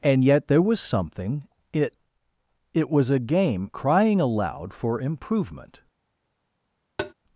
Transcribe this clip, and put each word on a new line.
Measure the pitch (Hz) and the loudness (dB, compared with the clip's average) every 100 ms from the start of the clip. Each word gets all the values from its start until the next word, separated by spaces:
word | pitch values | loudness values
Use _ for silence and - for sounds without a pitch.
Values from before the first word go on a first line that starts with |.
And | 147 135 | 4 4
yet | 131 143 - | 4 4 4
there | 143 | 2
was | 196 226 | 4 -2
something | - 104 85 - 92 147 135 _ _ | -2 -2 -2 -6 -6 -6 -10 _ _
it... | 156 139 _ _ _ _ _ _ _ _ | -2 -2 _ _ _ _ _ _ _ _
It | 160 139 | -4 0
was | 147 127 | 2 2
a | 139 | 0
game | 120 170 185 95 98 | 0 0 2 -2 -6
crying | - 135 170 220 202 | -4 0 2 4 2
aloud | 135 110 90 - 82 | 2 0 -2 -6 -12
for | - 117 117 | -6 -4 -4
improvement. | 131 156 - 220 117 98 - - _ _ _ _ _ _ _ _ _ _ _ - 196 _ _ | -4 -8 -4 -4 -4 -10 -20 -20 _ _ _ _ _ _ _ _ _ _ _ -10 -10 _ _